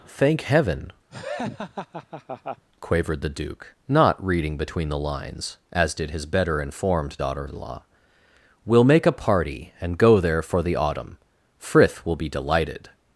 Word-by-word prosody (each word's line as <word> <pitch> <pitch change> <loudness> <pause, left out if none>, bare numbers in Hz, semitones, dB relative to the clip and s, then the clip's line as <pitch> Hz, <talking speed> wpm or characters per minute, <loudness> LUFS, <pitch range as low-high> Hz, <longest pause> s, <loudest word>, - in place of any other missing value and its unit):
"Thank 145 +2 +1
heaven," 140 - 0 1.9
quavered 80 -3 -2
the 80 - -4
Duke, - - -11
not 150 -7 +4
reading 80 -5 -2
between 80 +1 -5
the 75 - -3
lines, 70 -1 -7
as - - +1
did 80 -2 -6
his 80 -2 -8
better 80 -2 0
informed 75 +2 -3
daughter 70 0 -4
in - - -13
law. - - -12 0.8
"We'll 120 +3 +6
make 155 +5 +6
a 170 - +7
party 90 - -2
and 85 0 -6
go 115 -3 +8
there 80 -2 0
for 90 +1 -2
the 85 -1 -2
autumn. - - -4 0.4
Frith - - +4
will 85 - -2
be 80 -2 -6
delighted." - - -2
85 Hz, 145 wpm, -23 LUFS, 75-100 Hz, 1.9 s, go